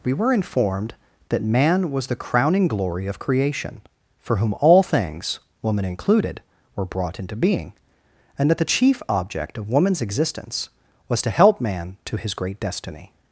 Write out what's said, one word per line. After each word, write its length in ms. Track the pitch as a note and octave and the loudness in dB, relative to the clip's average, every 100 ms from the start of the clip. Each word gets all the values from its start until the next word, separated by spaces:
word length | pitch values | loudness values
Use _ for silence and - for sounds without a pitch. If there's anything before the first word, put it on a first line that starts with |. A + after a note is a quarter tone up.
We 100 | B2+ | -2
were 200 | C#3+ A#3 | 0 2
informed 600 | B3 - C3 G#2 F#2+ A2 - _ _ _ | 0 0 0 0 0 -6 -10 _ _ _
that 140 | A#2 | -2
man 480 | A2 A#2+ D3 F#3 F3+ | 2 2 4 2 0
was 160 | C3+ C3 | -4 -4
the 80 | |
crowning 520 | B2 - B2 C#3 F#3+ F3+ | -8 0 2 4 2 2
glory 400 | G#2+ F#2 F2 G2 | 2 -2 -2 -4
of 120 | G2 | -6
creation, 640 | - C3 C#3 C#3 - A2 - _ _ _ | -2 0 0 -4 -8 -12 -20 _ _ _
for 180 | - G#2 | -2 0
whom 180 | A2 | 0
all 280 | - D3+ F3+ | 4 8 8
things, 580 | - C#3 E2+ D#2 - - _ _ | 6 0 -2 -6 -10 -10 _ _
woman 240 | A2+ G#2 F#2+ | -2 0 -2
included, 560 | F2+ - A3 G2 - _ _ _ - | -2 2 2 0 -8 _ _ _ -6
were 100 | F#2 | -4
brought 340 | - F2 - | -2 -4 -4
into 160 | F#2 G#2+ | -8 0
being; 380 | F3 B2 D#2 - _ _ _ _ _ - | 0 0 -4 -16 _ _ _ _ _ -2
and 120 | C#3+ | 0
that 100 | D#3+ | 2
the 140 | D#3 | 0
chief 300 | - C4 C4 - | 2 2 2 0
object 500 | G2+ F2+ - D2+ - | -2 -2 -6 -6 -8
of 120 | G#2 | 0
woman's 320 | B2+ F#3+ F3+ | 2 2 0
existence 680 | G#2 G#2 - - - - - _ _ _ _ | -2 -2 -2 -4 -10 -10 -10 _ _ _ _
was 120 | A#2 | -2
to 80 | A#2 | -2
help 300 | - G3+ G#3 | 6 6 6
man 360 | A#2 F#2 F2 F#2 | -2 -2 -6 -12
to 120 | - G#2+ | -8 -6
his 180 | G#2 | -6
great 260 | - F#2 G2 | -6 -6 -4
destiny. 520 | F#2+ - - D2+ E2+ _ _ | -6 -6 -10 -12 -16 _ _